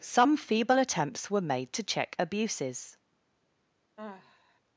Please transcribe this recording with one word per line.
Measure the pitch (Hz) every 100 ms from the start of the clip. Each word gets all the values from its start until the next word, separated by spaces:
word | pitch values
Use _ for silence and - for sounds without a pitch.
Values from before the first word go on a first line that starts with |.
Some | - - 247
feeble | 302 - 220 233 254
attempts | 254 - 147 - -
were | 202
made | 165 127 127
to | -
check | - 156 127 -
abuses. | 175 208 220 - 131 127 - - _ _ _ _ _ _ _ _ _ - 214 190 _ _ _ _ _